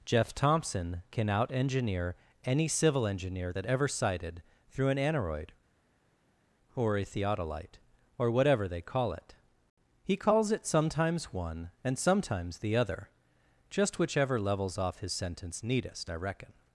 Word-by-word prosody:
Jeff 115 Hz, -1 st, +3 dB
Thompson 100 Hz, -, +1 dB
can 110 Hz, -3 st, 0 dB
out 115 Hz, +6 st, +2 dB
engineer 120 Hz, -10 st, 0 dB, 0.3 s
any 145 Hz, +6 st, +3 dB
civil 150 Hz, -4 st, +4 dB
engineer 95 Hz, -2 st, -4 dB
that 95 Hz, +2 st, -6 dB
ever 130 Hz, +3 st, +2 dB
sighted 85 Hz, -, -2 dB, 0.3 s
through 135 Hz, 0 st, +1 dB
an 135 Hz, 0 st, +2 dB
aneroid, 135 Hz, -, -1 dB, 1.3 s
or 110 Hz, -5 st, +1 dB
a 100 Hz, -, -1 dB
theodolite, 95 Hz, -6 st, -4 dB, 0.4 s
or 120 Hz, -1 st, +3 dB
whatever 130 Hz, -5 st, +5 dB
they 85 Hz, -1 st, -6 dB
call 125 Hz, +6 st, -1 dB
it -, -, -14 dB, 0.7 s
he 195 Hz, -, +2 dB
calls 215 Hz, +1 st, +4 dB
it 215 Hz, -1 st, -1 dB
sometimes 160 Hz, -, +2 dB
one 85 Hz, -2 st, -7 dB, 0.2 s
and 130 Hz, +1 st, 0 dB
sometimes 120 Hz, -, +1 dB
the 110 Hz, 0 st, -1 dB
other 125 Hz, 0 st, 0 dB, 0.6 s
just 200 Hz, -1 st, +1 dB
whichever 140 Hz, -7 st, +2 dB
levels 100 Hz, -3 st, -1 dB
off 90 Hz, -2 st, -2 dB
his 90 Hz, -5 st, -4 dB
sentence 90 Hz, +2 st, -6 dB
neatest, 120 Hz, -6 st, -2 dB
I 85 Hz, -, -5 dB
reckon. 95 Hz, +3 st, -7 dB
115 Hz, 145 wpm, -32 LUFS, 90-140 Hz, 1.3 s, whatever